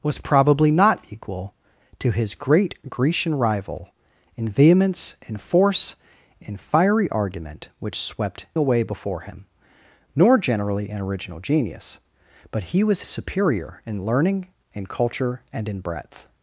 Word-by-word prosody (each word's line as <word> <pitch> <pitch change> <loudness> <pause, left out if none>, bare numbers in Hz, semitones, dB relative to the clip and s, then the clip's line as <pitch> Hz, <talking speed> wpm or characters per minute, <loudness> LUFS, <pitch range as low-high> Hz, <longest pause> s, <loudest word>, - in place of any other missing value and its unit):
was 150 -1 0
probably 145 +2 +4
not 195 +7 +4
equal 100 -2 -10 0.5
to 125 - 0
his 110 -2 -2
great 165 +6 +2
Grecian 155 +5 0
rival 110 -7 -3 0.5
in 115 -1 -5
vehemence, 175 - +5
in 110 - -8
force, 185 - +2 0.4
in 100 - -11
fiery 190 - +2
argument 90 -8 -6
which - - -3
swept - - -3
away 130 -6 +2
before - - -7
him, - - -16 0.7
nor 215 - +7
generally 105 - -2
in 105 0 -7
original 95 -3 -7
genius; 140 - -2 0.5
but 110 - -4
he 185 +4 +1
was 205 -4 +2
superior 190 -4 -1
in 105 -4 -7
learning, 180 - 0 0.2
in 100 -2 -9
culture, 125 +3 -3
and 110 -1 -6
in 100 -2 -6
breadth. 85 -3 -10
125 Hz, 135 wpm, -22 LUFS, 105-170 Hz, 0.7 s, nor